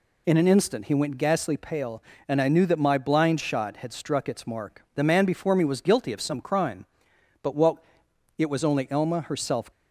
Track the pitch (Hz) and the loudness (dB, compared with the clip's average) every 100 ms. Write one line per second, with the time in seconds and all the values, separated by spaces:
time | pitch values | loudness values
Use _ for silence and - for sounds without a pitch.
0 | _ _ - 160 180 196 - 117 101 143 | _ _ 2 4 6 4 2 -10 -2 -2
1 | 147 131 147 160 - 143 - 156 123 110 | -2 -2 0 0 -2 -6 -6 -6 -6 -10
2 | - - - 139 135 160 185 160 143 139 | -18 -20 -2 0 4 4 4 2 2 0
3 | 127 151 165 160 - 127 104 - 123 - | 2 2 4 0 -2 -4 -6 -10 -14 -14
4 | - 143 131 117 - 113 101 - _ - | -4 -4 -4 -10 -10 -10 -10 -16 _ -2
5 | 151 175 196 170 196 190 151 135 165 240 | 2 2 2 0 0 0 0 -2 0 0
6 | 151 101 - 131 - 196 160 92 - _ | 0 -8 -8 -10 -4 -2 -2 -6 -18 _
7 | _ _ _ _ 143 143 160 - _ _ | _ _ _ _ -6 2 2 2 _ _
8 | _ _ _ - 156 135 151 143 131 143 | _ _ _ -4 -2 0 0 0 -2 -2
9 | 156 170 - 139 - 127 - _ _ | -2 -4 -6 -8 -4 -4 -4 _ _